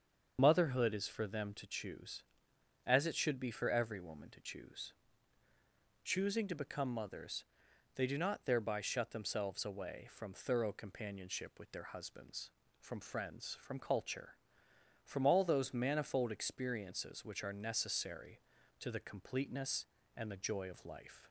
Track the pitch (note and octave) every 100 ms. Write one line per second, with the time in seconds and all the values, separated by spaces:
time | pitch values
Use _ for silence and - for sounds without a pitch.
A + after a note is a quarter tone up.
0 | _ _ _ - C#3 D#3+ D#3+ B2+ A#2 G#2
1 | - - G#2 G#2+ G#2 G2 - - G2+ E2
2 | - - _ _ _ _ _ _ - C3
3 | D#3+ - - C3+ B2+ - G2 A#2 A2+ G2+
4 | F2 D#2 - - - - - - - _
5 | _ _ _ _ _ _ _ _ _ _
6 | - F#3 G3 G#3 G3+ D#3 C#3+ - C3 A#2
7 | G#2 E2+ D#2 - - _ _ - _ -
8 | C3 C#3+ F3+ - - A#2+ G#2+ G#2 G#2 B2+
9 | A2 A2+ G#2 A2 G2+ G2 G#2 G2 F2+ D2+
10 | A#2+ - G2+ F#2 - A#2+ A2 - G#2 -
11 | G#2 G2 F#2 - F2 - G#2 F2+ - F#2
12 | - - - - - _ _ _ - A2+
13 | - A#2 F#2+ - - - - C3+ - B2
14 | - - - - _ _ _ - - _
15 | - C#3 C3+ F3+ F3+ C#3+ B2+ A#2+ B2+ D3+
16 | C#3+ C3+ A#2+ G#2+ - - B2+ A#2 F#2+ -
17 | F#2 - A2+ G2+ G2+ G2+ A2 A2+ - -
18 | F#2 E2+ E2 - _ _ _ _ B2+ G#2+
19 | - G2+ - B2+ C#3 C3+ C3+ - - _
20 | _ - A2 F#2+ - G2+ F#2 F2 - D#2
21 | - - -